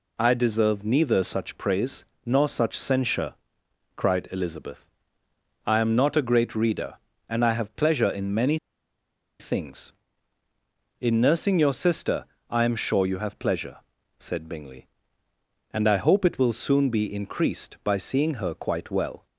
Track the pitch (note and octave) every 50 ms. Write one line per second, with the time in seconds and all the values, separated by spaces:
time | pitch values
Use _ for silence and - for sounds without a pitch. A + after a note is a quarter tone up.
0 | _ _ _ - A#2 A#2+ B2 A#2+ A#2+ A#2 G#2 A2 G#2+ G#2+ G#2+ G2+ G2+ G#2+ A#2+ D3
1 | D#3+ B2+ A2 G2 F#2 - - G2 - - - - - G#2 F#2+ F#2+ A2+ C3+ - -
2 | - _ _ _ _ A#2+ B2 C#3 D3 C#3+ - - A#2+ A2 - - - - C3+ C3
3 | C3 - - - E2 C#2+ - _ _ _ _ _ _ _ _ _ _ _ _ -
4 | - G2+ F#2 F#2 F2 - F#2+ F#2+ F#2 E2+ E2 D#2+ - C#2+ C#2+ - - _ _ _
5 | _ _ _ _ _ _ _ _ _ _ _ _ _ G#2+ A2 A2 A2+ A2+ A2+ A#2
6 | C3+ D3 - D#3+ C3+ A#2 A#2+ A#2+ A#2 G#2 - A2 A2+ A#2 G2+ - D2 C2 - _
7 | _ _ _ _ _ - A2+ A#2 A#2+ A#2 A2+ A#2 A2 - _ - D3 D#3 D#3+ B2
8 | A#2 G2+ - G2+ G2 G2 G2+ A2 B2 C#3 D#3 D#3+ _ _ _ _ _ _ _ _
9 | _ _ _ _ _ _ _ - - - - G2+ D#2+ C#2 - - - - _ _
10 | _ _ _ _ _ _ _ _ _ _ _ _ _ _ _ _ _ _ _ _
11 | B2 A#2+ A2+ A2+ A#2+ C3+ E3 E3+ - G3+ G3 F3 D3+ C#3+ C3+ - - F3 E3 -
12 | - - F2+ D2+ - _ _ _ _ _ A#2 A#2 A#2 A#2+ A#2+ A2 - - A2+ G2+
13 | F#2+ F#2+ F#2+ F#2 G#2+ G#2 - _ - A2+ F#2 F2 - C#2 C#2 - _ _ _ _
14 | _ _ _ _ - - F2+ E2 D#2+ D#2+ E2 D#2 D2 C2+ C2 C2 - _ _ _
15 | _ _ _ _ _ _ _ _ _ _ _ _ _ _ - A2 G#2+ G#2+ G#2 F#2+
16 | F#2+ C#3+ F#3 G3+ - F3 - - C3 A#2+ A2 - - - C3+ C#3+ C#3 C3 A2 G#2+
17 | G#2+ G2 G2+ G#2 G2+ - - - E3+ C3 F2 - - - - _ _ G#2 G2+ G2
18 | - - - C3+ D3+ D#3+ C#3+ G#2 G#2 F2 D#2+ _ - - E2+ E2+ - - G2 F#2+
19 | E2 C#2+ C2+ - _ _ _